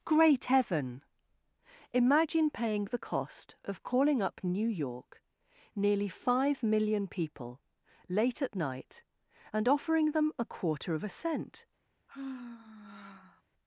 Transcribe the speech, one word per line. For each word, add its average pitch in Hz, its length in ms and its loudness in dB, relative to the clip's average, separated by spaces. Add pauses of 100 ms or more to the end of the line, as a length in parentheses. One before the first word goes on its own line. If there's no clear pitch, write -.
Great 311 400 4
heaven! 147 600 0 (880)
Imagine 302 580 4
paying 214 340 -2
the 190 140 -4
cost - 680 -6
of 196 200 -8
calling 262 380 2
up - 220 -4
New 190 240 0
York, 139 560 -6 (520)
nearly 202 320 2
five 262 540 0
million 214 460 2
people, 127 540 -6 (460)
late 226 340 -2
at - 140 -4
night 139 480 -6 (500)
and 214 140 0
offering 311 440 2
them 302 260 2
a 240 80 -4
quarter 160 480 -2
of 156 100 -2
a 214 60 -6
cent! - 560 -6 (2000)